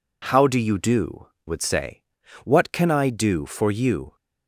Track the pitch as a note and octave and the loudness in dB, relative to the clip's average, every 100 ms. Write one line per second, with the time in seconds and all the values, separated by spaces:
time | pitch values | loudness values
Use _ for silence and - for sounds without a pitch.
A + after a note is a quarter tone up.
0 | _ _ - C3 C#3+ B2+ A2 G2 A2+ A#2+ | _ _ 0 2 4 2 0 0 2 0
1 | E2 - - _ - D#2+ - D#2+ C2+ - | 0 -8 -20 _ -10 -6 -2 -4 -4 -14
2 | _ _ _ - - D3 - - F3 D3 | _ _ _ -18 2 2 2 0 2 2
3 | C#3 A2+ G#2+ F2 C2+ - G#2+ G#2 B2+ E2 | 0 0 0 0 -4 -2 -2 0 -2 -2
4 | C2+ _ _ _ | -6 _ _ _